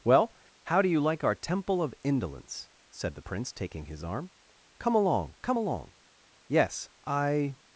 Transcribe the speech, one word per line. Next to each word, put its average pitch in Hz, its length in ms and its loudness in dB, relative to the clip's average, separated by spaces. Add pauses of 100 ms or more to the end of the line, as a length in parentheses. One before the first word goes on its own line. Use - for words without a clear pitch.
"Well, 139 300 6 (320)
how 175 160 4
do 190 80 2
you 160 100 4
like 151 240 0
our 110 120 2
Temple 185 440 -2
of 156 140 -2 (100)
Indolence?" 104 680 -4 (180)
said - 240 -6
the - 80 -14
prince, 104 320 -8
taking 80 360 -8
his 78 140 -10
arm. 92 300 -6 (480)
"Come 233 160 -2
along, 156 460 2
come 247 160 -2
along!" 180 400 -4 (520)
"Yes, - 440 0 (160)
I 143 480 0 (200)